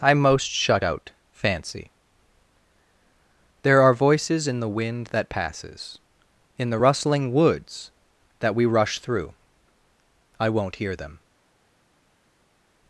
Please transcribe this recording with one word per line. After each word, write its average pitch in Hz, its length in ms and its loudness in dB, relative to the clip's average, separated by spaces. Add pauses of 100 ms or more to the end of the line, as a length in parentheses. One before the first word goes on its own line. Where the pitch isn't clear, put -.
I 135 140 4
most 139 340 2
shut - 340 0
out 87 300 -4 (220)
fancy. - 580 -6 (1700)
There 139 180 6
are 131 120 8
voices 147 540 0
in 123 140 -4
the 110 80 -4
wind 113 380 -6
that 107 220 -4
passes, - 720 -10 (580)
in 120 120 -4
the 113 100 -2
rustling 139 560 0
woods 131 580 0 (480)
that 107 160 -2
we 120 120 2
rush 113 320 0
through. 98 340 -6 (1040)
I 113 120 0
won't 101 240 -4
hear 98 200 -6
them." 78 240 -16 (1700)